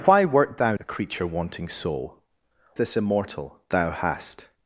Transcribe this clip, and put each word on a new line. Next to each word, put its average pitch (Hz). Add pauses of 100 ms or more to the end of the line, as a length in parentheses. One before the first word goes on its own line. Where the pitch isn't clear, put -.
Why 196
wert 139
thou 113
a -
creature -
wanting 85
soul? 71 (580)
This 117
immortal 101 (100)
thou 85
hast? - (160)